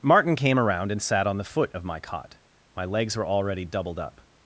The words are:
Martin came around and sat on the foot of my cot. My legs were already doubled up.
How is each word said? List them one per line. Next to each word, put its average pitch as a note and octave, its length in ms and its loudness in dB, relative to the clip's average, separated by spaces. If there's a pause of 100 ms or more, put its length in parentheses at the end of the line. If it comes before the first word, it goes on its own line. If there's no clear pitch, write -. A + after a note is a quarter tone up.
Martin E3 320 6
came C3 220 2
around G2+ 340 2
and G#2 80 -2
sat G2 280 2
on G2 100 0
the G2+ 60 -4
foot - 320 -2
of F2+ 80 -6
my E2 160 -6
cot. - 380 -12 (380)
My F#2 100 -4
legs G#2+ 300 -2
were G#2+ 100 -2
already G2 400 0
doubled F2 340 -6
up. D#2 200 -10 (260)